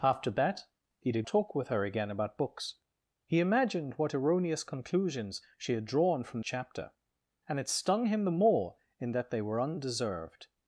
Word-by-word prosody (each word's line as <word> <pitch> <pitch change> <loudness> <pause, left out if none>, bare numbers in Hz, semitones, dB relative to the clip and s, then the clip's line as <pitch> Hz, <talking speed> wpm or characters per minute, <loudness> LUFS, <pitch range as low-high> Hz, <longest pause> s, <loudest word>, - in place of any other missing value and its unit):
After 135 -1 +3
that - - +1 0.4
he 125 - 0
did 115 -1 -1
talk 210 - +1
with 135 -3 -1
her 100 - +1
again 105 +1 -2
about 105 0 -3
books. - - -4 0.5
He 165 - +4
imagined 185 - +3
what 150 +2 -1
erroneous 160 +3 +2
conclusions 135 - -2 0.2
she 125 - -1
had 110 -1 -3
drawn 150 +2 +3
from 115 -1 -6
chapter, 125 +3 -5 0.6
and 150 - -1
it 135 - -4
stung 205 +6 +3
him 215 -1 +2
the 185 - +3
more 210 +6 +4 0.2
in 120 -2 -4
that 125 0 -2
they 120 - -1
were 110 +2 -1
undeserved. 120 - -3
135 Hz, 175 wpm, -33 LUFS, 115-175 Hz, 0.6 s, He